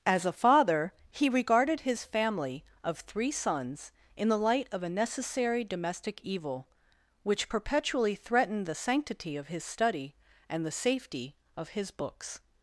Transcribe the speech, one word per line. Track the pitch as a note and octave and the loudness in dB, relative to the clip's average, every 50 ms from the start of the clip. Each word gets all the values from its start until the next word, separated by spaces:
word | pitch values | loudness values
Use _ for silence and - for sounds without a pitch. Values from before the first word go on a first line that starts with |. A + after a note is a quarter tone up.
| _ | _
As | D#3 F#3 F3+ F3 | 2 2 2 2
a | F#3 D#3+ | -2 -2
father, | - - A#3+ C4+ D4+ C#4 F3+ D#3+ D3+ D3+ F#3 - - - - | 4 6 8 8 8 8 6 2 2 0 -2 -6 -16 -20 -20
he | - - D4 C4+ | -2 2 2 4
regarded | B3 B3+ B3 - A3+ A#3 C4+ C#4+ D#4+ - | 4 2 4 6 6 6 6 4 0 -2
his | - C4 A#3+ A3+ - | 0 -2 -2 -2 -6
family | - - A3 A3 A3+ G#3+ F3+ C#3+ C3 B2+ C#3+ - - _ _ - | -4 -2 0 0 0 0 -2 -4 -4 -6 -8 -12 -18 _ _ -4
of | E3+ D#3+ - | -4 -4 -4
three | - - - G3+ A#3 C#4 | -10 -8 -4 -2 -2 -2
sons | D4 - - G#3+ E3 C#3+ B2+ B2 C#3+ - - - _ _ _ _ _ | -2 -2 -2 0 0 0 -2 -6 -8 -10 -12 -20 _ _ _ _ _
in | - G#3 A3+ | 0 2 2
the | A3 | 2
light | G#3 G#3+ A3 A#3 C#4 C4 - | 4 4 2 2 2 0 -4
of | - F#3 | -6 -6
a | F3+ E3+ | -4 -2
necessary | F3 G3 A3+ A#3 - - B3 - - C4+ A#3+ A#3 A#3 A#3+ A#3+ | 0 0 0 0 -2 -8 -8 -4 -2 0 0 0 0 -2 -2
domestic | G3+ F#3 F3 E3+ E3+ F3+ - - G#3+ G3+ - - | -4 -4 -4 -2 -4 -4 -4 -8 -8 -8 -6 -6
evil, | F#3+ F#3+ F#3 D3+ C#3+ C3 C3 C3 _ _ _ _ _ _ _ _ _ _ _ | -6 -6 -4 -4 -4 -6 -6 -8 _ _ _ _ _ _ _ _ _ _ _
which | _ G3+ G3+ - - - | _ 0 0 0 0 -2
perpetually | - G#3+ - - C4+ D4 D4+ - - C4 A3+ G#3 G3+ | -4 -4 -2 0 0 0 0 0 0 2 2 0 0
threatened | - - - A#3 A#3+ A#3+ F3+ G#3+ G#3 G3 | -2 -4 2 2 2 2 2 -2 -4 -2
the | E3+ D#3 - | -4 -6 -4
sanctity | - - B3+ D4 D4 - G#3+ - - E3 C#3+ | -2 0 0 0 0 -2 -10 -8 -8 -8 -6
of | C#3+ C#3+ D3 | -6 -6 -6
his | F3+ D#3+ - | -8 -8 -8
study | - - - A3+ A#3 G#3 D3 C3+ C#3 _ _ _ _ _ _ _ _ | -10 -2 0 0 0 0 -2 -8 -10 _ _ _ _ _ _ _ _
and | D3 E3 D#3+ | -4 -4 -2
the | D#3 - - | -4 -4 -2
safety | - B3 C4 B3+ - - - C3 A#2+ C#3 - _ _ _ _ | 0 0 0 0 -4 -8 -8 -8 -8 -8 -12 _ _ _ _
of | D3+ D#3+ - | -12 -12 -8
his | - G#3+ G3+ F3+ | -6 -6 -6 -6
books. | _ - D3 B2 - _ - - - - _ _ _ _ | _ -8 -8 -8 -8 _ -14 -14 -14 -16 _ _ _ _